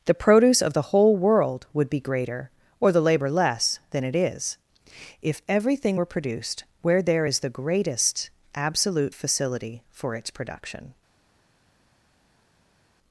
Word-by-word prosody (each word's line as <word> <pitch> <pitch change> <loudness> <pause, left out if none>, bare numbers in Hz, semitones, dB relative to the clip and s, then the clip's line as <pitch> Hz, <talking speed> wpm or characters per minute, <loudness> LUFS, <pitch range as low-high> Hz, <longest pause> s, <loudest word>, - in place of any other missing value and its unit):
The 170 - +3
produce 230 +6 +6
of 155 - -1
the 155 -1 -2
whole 210 +2 +6
world 195 -9 +1
would 150 -2 0
be 145 +2 -3
greater, 125 -1 -5 0.3
or - - +5
the 170 -3 +2
labor 160 -4 +2
less, 150 -8 +1
than 140 -2 -3
it 130 +3 -5
is, 180 +1 -2 0.6
if 155 -2 -4
everything 210 -1 0
were 175 - 0
produced 125 -10 -6 0.2
where 170 +3 +3
there 165 -4 +1
is 140 -5 +1
the 140 - -5
greatest 150 - -1 0.2
absolute 155 +1 -1
facility 120 -5 -3
for 135 -5 -7
its 115 -1 -8
production. - - -13
155 Hz, 135 wpm, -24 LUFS, 130-185 Hz, 0.6 s, produce